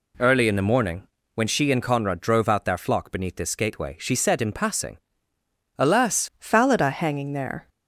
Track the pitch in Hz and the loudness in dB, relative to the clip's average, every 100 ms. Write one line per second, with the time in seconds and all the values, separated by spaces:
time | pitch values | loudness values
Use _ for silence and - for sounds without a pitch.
0 | _ - 123 131 113 101 98 127 101 85 | _ 0 2 4 4 2 2 2 0 -4
1 | - _ _ - 110 - 147 123 120 120 | -12 _ _ -4 -2 0 0 0 0 0
2 | 101 87 - 113 110 104 - 90 - 107 | 0 -2 2 2 2 0 0 -4 0 -2
3 | - - 92 - 85 - 107 - 71 - | -2 -6 -6 -4 -6 -2 -4 -4 -8 -8
4 | - 131 - - 107 - 214 - - - | -4 -2 0 0 -2 -2 -4 -4 -8 -14
5 | _ _ _ _ _ _ _ - 135 214 | _ _ _ _ _ _ _ -2 2 4
6 | 247 - - _ - 220 262 226 139 139 | 2 -2 -4 _ 2 4 4 4 2 0
7 | 160 143 143 143 131 - - _ | -4 -2 -4 -6 -6 -8 -14 _